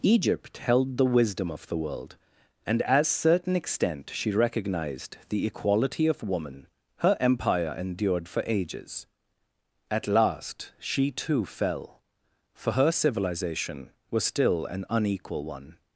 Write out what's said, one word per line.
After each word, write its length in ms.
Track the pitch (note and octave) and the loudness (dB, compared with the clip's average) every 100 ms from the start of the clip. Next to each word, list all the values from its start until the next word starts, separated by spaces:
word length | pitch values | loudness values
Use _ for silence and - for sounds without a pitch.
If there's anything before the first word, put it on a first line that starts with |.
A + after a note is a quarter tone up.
Egypt 540 | F3+ A3+ C3 E2+ - - | 4 4 2 0 -4 -6
held 400 | - B2 C3+ B2+ | 2 2 2 2
the 80 | |
wisdom 460 | B2+ B2 A2+ F#2 F2 | 4 6 4 0 -4
of 160 | D2+ - | -4 -4
the 100 | E2 | -4
world, 400 | D#2 C2 C2+ - _ _ _ _ | -2 -6 -10 -18 _ _ _ _
and 160 | - A2+ | -2 -2
as 240 | - C3+ D#3 | 2 2 2
certain 480 | - D#3+ F3 F#3 | 0 2 2 2
extent 560 | F3+ - - F#2+ D2 - | -2 -4 -2 -2 -2 -10
she 180 | - A2 | -4 0
recognized 840 | G2+ A#2 A#2 G2+ F2+ D#2 C2 - - - | 2 2 0 -2 -2 -2 -6 -12 -18 -6
the 180 | G#2 G#2 | -2 -2
equality 600 | - G#2 G#2+ C3 - D#3 | -2 2 2 2 0 0
of 180 | D3+ | 0
woman, 440 | G#2 F2+ D2+ C2+ C2+ _ _ _ | -2 -4 -4 -12 -20 _ _ _
her 200 | F3+ G#3 | 2 4
empire 560 | B2+ B2 G#2+ F2+ D#2+ B1+ | 2 2 0 0 0 -4
endured 480 | F#2 F2+ G2+ F2+ E2+ | -6 -2 0 0 -2
for 160 | - - | -4 0
ages; 600 | G#2+ F2 A#1 G1+ - - _ _ _ _ _ _ _ _ | -2 -2 -8 -12 -16 -18 _ _ _ _ _ _ _ _
at 180 | A2 - | -4 2
last, 640 | G#2 G#2+ D#2 - - - _ | 4 4 0 -12 -12 -16 _
she 320 | - - C#3 | -6 -2 -2
too 320 | C3+ - C#3+ | -2 -2 -2
fell, 560 | F#2 - G2 D2+ C#2+ _ _ _ _ _ _ | -2 -2 -2 -2 -8 _ _ _ _ _ _
for 200 | _ - | _ -2
her 200 | G#2+ D3 | 2 2
civilization 1000 | - D3+ G#2+ F#2+ F2 F2+ D#2+ - D2 B1+ _ _ | 2 0 0 -2 -2 -4 -4 -6 -10 -14 _ _
was 120 | A2+ | -2
still 440 | - - B2 F2 - | -2 2 2 2 0
an 180 | F#2 F#2 | -6 0
unequal 540 | A2+ G#2 G2 - D#2+ | 0 2 -2 -4 -6
one. 340 | D2+ C#2 C#2 F2 _ | -6 -10 -14 -20 _